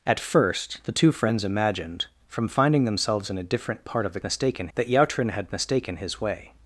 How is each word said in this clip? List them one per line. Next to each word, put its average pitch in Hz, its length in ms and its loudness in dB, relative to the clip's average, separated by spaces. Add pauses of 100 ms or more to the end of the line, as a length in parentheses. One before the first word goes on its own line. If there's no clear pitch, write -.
At 120 140 2
first - 640 2
the - 60 -4
two 160 200 6
friends 110 340 0
imagined, 95 600 -2 (200)
from 113 200 -4
finding 139 380 4
themselves 107 440 -2
in 95 80 -4
a 92 60 -6
different 113 420 -4
part 110 220 -2
of 90 60 -4
the 98 100 -6
mistaken, 104 500 -2
that 120 140 -2
Yautrin 131 420 2
had 98 220 -6
mistaken 120 460 -4
his 87 220 -8
way. 101 320 -6 (140)